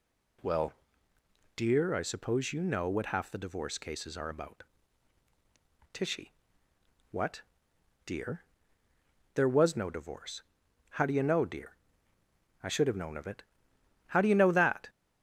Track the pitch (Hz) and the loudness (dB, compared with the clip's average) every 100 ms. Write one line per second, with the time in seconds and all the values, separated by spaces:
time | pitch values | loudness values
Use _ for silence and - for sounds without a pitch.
0 | _ _ _ _ 95 82 80 - _ _ | _ _ _ _ -2 0 0 -6 _ _
1 | _ _ _ _ _ - 117 131 175 117 | _ _ _ _ _ -2 2 4 2 -2
2 | 85 - - 127 127 147 180 107 90 101 | -4 -6 -2 0 0 -4 -2 0 0 0
3 | - 92 - 98 95 90 76 - - 76 | 0 -2 -2 -8 -8 -6 -6 -6 -8 -8
4 | 80 80 78 78 73 - - _ _ _ | -8 -8 -8 -8 -12 -16 -20 _ _ _
5 | _ _ _ _ _ _ _ _ _ - | _ _ _ _ _ _ _ _ _ -6
6 | 190 - - _ _ _ _ _ _ _ | -6 -6 -10 _ _ _ _ _ _ _
7 | _ 92 120 - - _ _ _ _ _ | _ -4 -2 -4 -20 _ _ _ _ _
8 | - 80 - 170 _ _ _ _ _ _ | -8 -6 -6 -8 _ _ _ _ _ _
9 | _ _ _ - 135 131 165 117 92 80 | _ _ _ 0 4 6 4 2 -4 -6
10 | 76 - - - _ _ _ _ _ - | -8 -12 -12 -16 _ _ _ _ _ 0
11 | 143 139 139 165 113 76 - _ _ _ | 2 2 2 2 0 -4 -12 _ _ _
12 | _ _ _ _ _ _ 95 - 143 98 | _ _ _ _ _ _ -6 0 0 0
13 | 80 76 82 104 _ _ _ _ _ _ | -6 -8 -8 -12 _ _ _ _ _ _
14 | _ 175 208 202 190 180 165 - - _ | _ 2 4 6 6 8 4 2 -10 _
15 | _ _ | _ _